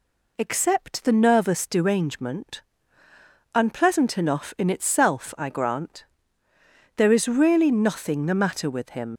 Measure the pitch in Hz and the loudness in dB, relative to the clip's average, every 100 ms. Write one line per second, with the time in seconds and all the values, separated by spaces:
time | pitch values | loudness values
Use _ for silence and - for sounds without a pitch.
0 | _ _ _ - 214 - - 381 - - | _ _ _ -10 -6 -2 0 -2 -4 -4
1 | - 220 233 233 190 175 - 185 180 202 | 0 4 6 4 2 -2 -2 -2 0 0
2 | 156 - 123 156 - - _ _ _ _ | -2 -4 -8 -8 -10 -20 _ _ _ _
3 | _ _ _ _ _ 233 226 - 359 349 | _ _ _ _ _ -2 -2 2 0 2
4 | 247 - 165 143 - - 180 - - - | 0 0 -2 -2 -6 -4 -2 -2 -2 2
5 | 233 147 - - 139 135 120 123 165 - | 2 0 -10 -10 -10 -4 -2 -2 -8 -16
6 | _ _ _ _ _ _ _ _ _ - | _ _ _ _ _ _ _ _ _ 0
7 | 214 226 247 247 320 339 320 226 214 - | 4 4 2 2 4 4 4 2 0 -2
8 | - 147 151 190 196 - 156 127 117 127 | -6 -4 -2 0 -2 -2 -6 -6 -8 -10
9 | 117 | -8